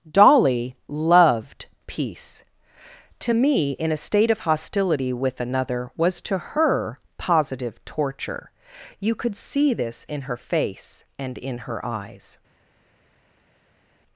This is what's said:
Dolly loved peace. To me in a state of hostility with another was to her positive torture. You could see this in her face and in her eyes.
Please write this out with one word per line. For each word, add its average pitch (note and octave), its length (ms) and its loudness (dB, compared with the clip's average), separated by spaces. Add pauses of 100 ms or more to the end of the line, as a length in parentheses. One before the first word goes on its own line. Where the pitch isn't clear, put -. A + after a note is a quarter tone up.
Dolly D3+ 640 4 (120)
loved D#3 800 2 (180)
peace. - 580 -6 (760)
To A#3+ 140 0
me A3+ 400 2
in D#3+ 200 -2
a D3+ 60 0
state A3 320 2
of A3 120 0
hostility D#3 720 0
with B2+ 300 -2
another B2 560 -4
was F3 240 0
to F#3+ 160 -4
her C#3 600 -2 (180)
positive C3 680 -2
torture. - 680 -6 (480)
You A3 160 -2
could A3 200 -4
see C#4+ 380 2
this A#2 300 -2
in C#3+ 180 -6
her B2+ 160 -4
face - 680 -2 (140)
and C3 220 -8
in B2 200 -6
her A#2 240 -8
eyes. G#2+ 540 -8 (1800)